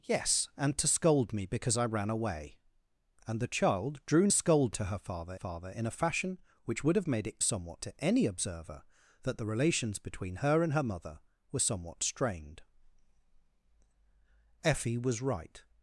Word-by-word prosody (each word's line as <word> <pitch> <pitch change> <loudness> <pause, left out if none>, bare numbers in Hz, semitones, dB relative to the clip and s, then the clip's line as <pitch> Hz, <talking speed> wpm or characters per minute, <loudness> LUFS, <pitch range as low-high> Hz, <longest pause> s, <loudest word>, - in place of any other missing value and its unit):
"Yes, - - +3
and 140 +1 0
to - - +3
scold 145 - +5
me 100 -3 -3
because 120 +4 0
I 120 - +2
ran 110 -3 -2
away," 105 -10 -5 0.7
and 110 0 -4
the 125 - -2
child 145 -6 0
drew 170 +7 +5
scold 145 - +5
to 100 +5 -4
her 100 +1 -5
father 85 0 -9
father 95 -1 -10
in 115 +4 -5
a - - -3
fashion 185 - -1 0.3
which 115 +1 -4
would 160 +6 +4
have 215 -5 +1
made 110 -6 -1
it 110 - -4
somewhat 85 -7 0
to - - -9
any 220 - +3
observer 90 -4 -5 0.4
that 130 - -4
the 115 - -6
relations 115 - +1
between 90 -2 -10
her 150 - +3
and 165 -4 0
her 155 - +3
mother 85 - -7 0.3
were - - -3
somewhat 85 -2 0
strained. 80 -2 -3 2.0
Effie 120 0 +1
was 125 -1 -2
right. 125 -12 -5
115 Hz, 165 wpm, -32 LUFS, 95-145 Hz, 2.0 s, scold